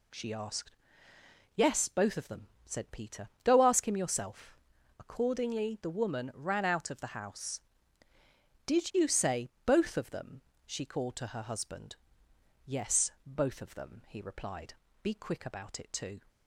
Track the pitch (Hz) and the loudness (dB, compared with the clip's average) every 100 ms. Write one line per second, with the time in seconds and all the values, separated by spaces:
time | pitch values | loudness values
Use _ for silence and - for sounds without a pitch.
0 | _ - 113 110 107 - - _ _ - | _ -10 -8 -6 -6 -6 -8 _ _ -20
1 | - - - - _ - 294 - - - | -20 -20 -20 -20 _ 4 4 4 0 4
2 | 208 - - 98 101 _ - - 107 - | 2 2 -6 -12 -12 _ -8 -6 -6 -10
3 | 107 - 101 _ - 254 254 240 - 196 | -10 -10 -12 _ 6 8 8 6 2 -2
4 | 180 - 98 - - - _ _ _ - | -2 -2 -4 -10 -20 -20 _ _ _ -20
5 | - - 247 254 240 226 214 220 170 175 | -14 0 0 2 0 0 -2 -2 -4 0
6 | 226 131 127 123 156 202 190 175 - 135 | 0 0 -4 -6 -2 0 2 0 -2 -8
7 | 127 117 104 - - - _ _ _ _ | -6 -8 -10 -8 -8 -8 _ _ _ _
8 | _ _ _ _ _ _ - 330 - 381 | _ _ _ _ _ _ 2 2 4 2
9 | 311 - 151 123 123 _ - 302 320 - | 4 4 4 2 -2 _ 6 6 6 -2
10 | - - - - _ _ - - 139 151 | -4 -8 -10 -16 _ _ -10 -8 -4 -4
11 | 123 - 120 117 107 110 - 95 107 - | -4 -4 -8 -8 -6 -6 -6 -10 -12 -18
12 | _ _ _ _ _ _ - 131 - - | _ _ _ _ _ _ -6 -6 0 0
13 | - - - 135 135 - 98 - 71 98 | 0 -4 -10 0 0 0 -12 -10 -12 -14
14 | - 113 98 - 104 90 78 - _ _ | -14 -10 -10 -8 -8 -8 -12 -18 _ _
15 | 208 214 - 165 127 101 101 - - - | -6 -6 -6 -6 -6 -10 -10 -12 -10 -8
16 | 98 101 _ _ | -8 -10 _ _